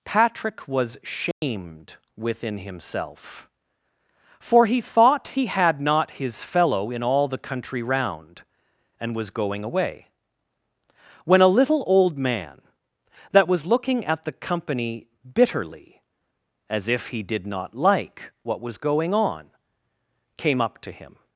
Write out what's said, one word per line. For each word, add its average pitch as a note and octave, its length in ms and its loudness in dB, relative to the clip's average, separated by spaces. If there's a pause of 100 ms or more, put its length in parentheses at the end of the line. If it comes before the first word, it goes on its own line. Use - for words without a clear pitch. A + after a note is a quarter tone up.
Patrick A3+ 640 0
was B2+ 360 -2
'shamed F#2 920 -8 (200)
within A2 420 -6
himself, F2+ 880 -10 (920)
for A#3 260 6
he A#3 160 0
thought B3+ 580 4
he C4+ 60 0
had F3 340 0
not D3 420 0
his B2 220 -6
fellow B2 480 2
in A#2+ 120 -4
all C3+ 240 2
the B2+ 100 -6
country B2+ 460 -6
round; G2 600 -4 (560)
and A#2 160 -4
was A2 140 -4
going G#2 340 -4
away, B2 440 -4 (1160)
when F#3 160 6
a F#3+ 160 6
little C#4 300 2
old F#3 300 4
man, G#2+ 440 -4 (720)
that F#3+ 160 6
was F3 180 0
looking A#3+ 380 0
at D#3+ 220 -2
the D3+ 60 -4
company B2 760 -4 (280)
bitterly, E2+ 680 0 (680)
as G#2 180 -2
if A#2+ 220 -2
he A2+ 140 -8
did F#2+ 220 -4
not G2 300 -8
like D3+ 560 -2 (120)
what G#2 180 -4
was A#2 160 -8
going D#3 360 -2
on, G2 380 -4 (840)
came C3 240 0
up A2+ 200 -2
to F#2 120 -12
him. - 240 -20 (180)